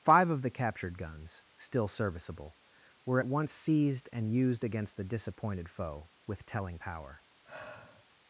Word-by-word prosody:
Five 170 +2 +10
of 150 -4 +1
the 130 - +1
captured 105 -8 -3
guns, 80 -2 -11 0.2
still 105 - 0
serviceable, 85 -6 -5 0.5
were 130 0 +4
at 130 -1 +4
once 145 +3 +1
seized 145 -4 +3
and 115 -2 -1
used 125 0 +3
against 110 -3 -2
the 100 - -4
disappointed 100 -3 -5
foe 80 -5 -8
with - - -8
telling 90 -3 -5
power. 80 -4 -10
110 Hz, 145 wpm, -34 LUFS, 85-130 Hz, 0.5 s, Five